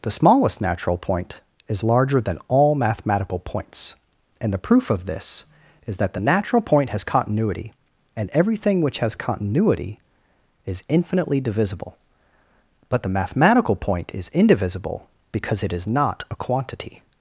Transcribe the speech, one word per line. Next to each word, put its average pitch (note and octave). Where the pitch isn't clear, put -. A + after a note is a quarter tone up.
The G#2+
smallest A3+
natural F2
point -
is G#2
larger B2+
than G2+
all C#3+
mathematical G#2+
points, -
and A2
the F#2+
proof B3
of F2+
this -
is G#2
that G2+
the F#2
natural F3
point C#3+
has -
continuity, G#2+
and G#2
everything G3
which D3
has A2+
continuity G#2
is F#2
infinitely E3+
divisible; G#2
but B2
the G2+
mathematical C3
point F2
is F#2
indivisible G2+
because G#2+
it F2
is F2
not B2
a -
quantity. -